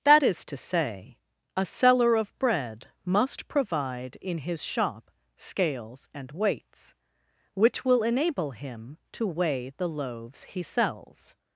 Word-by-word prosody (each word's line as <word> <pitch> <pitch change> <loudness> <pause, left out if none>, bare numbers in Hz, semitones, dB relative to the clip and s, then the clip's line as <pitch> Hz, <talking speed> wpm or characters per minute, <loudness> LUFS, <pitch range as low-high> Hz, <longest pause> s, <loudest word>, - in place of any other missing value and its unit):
That 295 +1 +10
is 190 -9 +2
to 140 - -6
say, 130 - -3 0.4
a 190 - +2
seller 245 +3 +5
of 220 -2 -2
bread 130 - 0 0.2
must 205 +8 +1
provide 135 - -2
in 180 -3 -5
his 165 +1 -4
shop - - -2 0.3
scales 135 - -3
and 140 -2 -10
weights 205 +7 -3 0.6
which 225 +5 +3
will 250 -2 +5
enable 235 - +1
him 125 +2 -11
to 225 - -2
weigh 150 -8 -1
the 180 -2 -1
loaves 125 -5 -7
he 180 -2 -6
sells. 155 - -3
165 Hz, 135 wpm, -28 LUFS, 130-220 Hz, 0.6 s, That